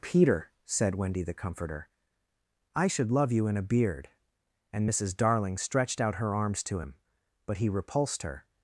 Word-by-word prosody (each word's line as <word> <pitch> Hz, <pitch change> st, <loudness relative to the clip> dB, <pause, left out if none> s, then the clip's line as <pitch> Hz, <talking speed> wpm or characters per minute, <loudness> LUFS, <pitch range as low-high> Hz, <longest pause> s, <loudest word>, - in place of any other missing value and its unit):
"Peter," 180 Hz, 0 st, +4 dB
said 95 Hz, -2 st, +2 dB
Wendy 95 Hz, -1 st, -2 dB
the 85 Hz, 0 st, -5 dB
comforter, 85 Hz, -4 st, -7 dB, 0.9 s
"I 190 Hz, +5 st, +4 dB
should 135 Hz, -, 0 dB
love 140 Hz, 0 st, +4 dB
you 110 Hz, -2 st, +3 dB
in 105 Hz, -1 st, 0 dB
a 100 Hz, -, -1 dB
beard;" 110 Hz, -1 st, +1 dB, 0.6 s
and 105 Hz, +1 st, 0 dB
Missus 105 Hz, -3 st, +1 dB
Darling 110 Hz, -3 st, +2 dB
stretched 130 Hz, +5 st, 0 dB
out 110 Hz, -3 st, +1 dB
her 105 Hz, -2 st, -1 dB
arms 105 Hz, -2 st, 0 dB
to 95 Hz, -4 st, -4 dB
him, 70 Hz, -5 st, -11 dB, 0.5 s
but 105 Hz, -, -4 dB
he 115 Hz, -1 st, +2 dB
repulsed 110 Hz, -, -1 dB
her. -, -, -9 dB
105 Hz, 175 wpm, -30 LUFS, 95-120 Hz, 0.9 s, Peter